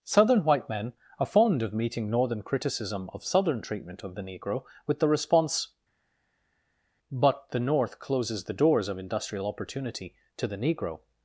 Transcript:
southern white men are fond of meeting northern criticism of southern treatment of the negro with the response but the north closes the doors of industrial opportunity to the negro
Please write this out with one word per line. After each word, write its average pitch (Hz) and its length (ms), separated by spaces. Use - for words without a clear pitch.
southern 214 400
white 143 240
men 107 260
are 139 80
fond 202 340
of 104 140
meeting 113 340
northern 117 320
criticism 101 720
of 98 100
southern 180 380
treatment 92 420
of 92 120
the 101 80
negro 95 400
with 147 100
the 160 100
response 151 680
but 135 380
the 123 100
north 127 380
closes 113 480
the 104 80
doors 127 340
of 95 100
industrial 98 480
opportunity 104 720
to 120 100
the 98 100
negro 101 440